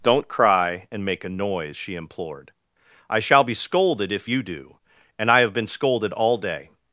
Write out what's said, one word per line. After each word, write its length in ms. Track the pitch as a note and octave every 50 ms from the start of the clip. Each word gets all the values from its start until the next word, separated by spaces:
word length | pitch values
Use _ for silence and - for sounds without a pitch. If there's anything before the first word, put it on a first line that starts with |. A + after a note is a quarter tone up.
| -
"Don't 240 | A#2+ A#2+ C#3+ -
cry 600 | _ - - A#2+ G#2 F#2+ F#2 F2 F2 F2 F2 - _
and 140 | A#2 G#2 G2
make 180 | G2 F#2 - -
a 60 | F#2
noise," 480 | F#2 F#2 G2+ G2+ F#2+ F2 D#2 D2+ C#2+
she 180 | - - - F#2
implored. 560 | E2+ D#2+ D#2 - - F2+ D#2+ D2 C#2 - _ _ _ _ _ _ _ _ _ _ _ _ _
"I 100 | A2 A2
shall 240 | G#2+ - C#3+ C#3 C3
be 100 | A#2+ A2+
scolded 580 | - - - - F3+ F#3+ F#3 D#3 G2+ G2+ F#2
if 180 | G#2 F#2+ -
you 160 | A2+ B2 C3+ A#2
do, 340 | F#2 E2+ D2 C2 - _ _ _ _ _ _ _ _ _
and 120 | - G#2+ A#2
I 120 | A#2+ B2
have 120 | B2 A2 F#2+
been 140 | B2 A2
scolded 460 | G#2 - - - C3 B2+ A2+ G#2+ G2 -
all 240 | A2+ A2 A2+ A#2+
day. 320 | G#2+ F#2 F#2+ D#2+ D2 C#2 _ _ _ _ _